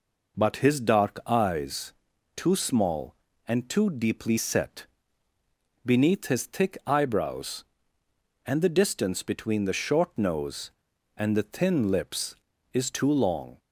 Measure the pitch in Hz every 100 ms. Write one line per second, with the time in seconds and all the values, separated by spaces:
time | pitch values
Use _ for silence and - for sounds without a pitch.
0 | _ _ _ - 107 - 139 147 113 110
1 | 104 - - 117 101 82 69 - - _
2 | _ _ _ - 165 190 - 120 92 78
3 | 64 _ _ _ - 120 123 208 214 135
4 | 113 - - 113 - 101 67 - - _
5 | _ _ _ _ _ _ _ _ 120 123
6 | 147 196 - 123 - - 190 - - 147
7 | 147 101 76 65 69 - _ _ _ _
8 | _ _ _ _ - 143 180 156 202 -
9 | 101 90 - 101 113 107 98 90 - 147
10 | 175 - 98 78 71 - - _ _ _
11 | _ - 107 107 101 - 185 170 101 95
12 | 76 - - - _ _ _ 123 131 -
13 | 135 147 101 80 64 64 _